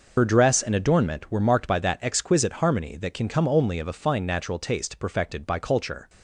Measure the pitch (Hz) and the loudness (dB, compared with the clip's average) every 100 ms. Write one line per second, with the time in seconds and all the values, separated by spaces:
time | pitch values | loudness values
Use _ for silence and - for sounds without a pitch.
0 | _ - 113 113 123 - - 101 98 165 | _ 0 4 6 6 4 0 0 2 2
1 | 92 78 - 107 107 123 - 90 92 85 | 2 -2 -6 0 2 2 2 0 0 -2
2 | 123 - - 170 110 - 165 120 78 80 | -4 -4 0 0 0 0 0 0 -4 -8
3 | 92 - 110 156 156 156 120 85 80 - | -10 -4 -2 0 2 2 2 -2 -6 -4
4 | 151 127 90 87 - 87 - 107 - - | -2 -2 -2 -4 -4 -8 -4 -4 -6 -8
5 | 98 - 87 76 71 85 - 131 - 64 | -6 -4 -4 -6 -6 -6 -2 -2 -2 -12
6 | - _ | -14 _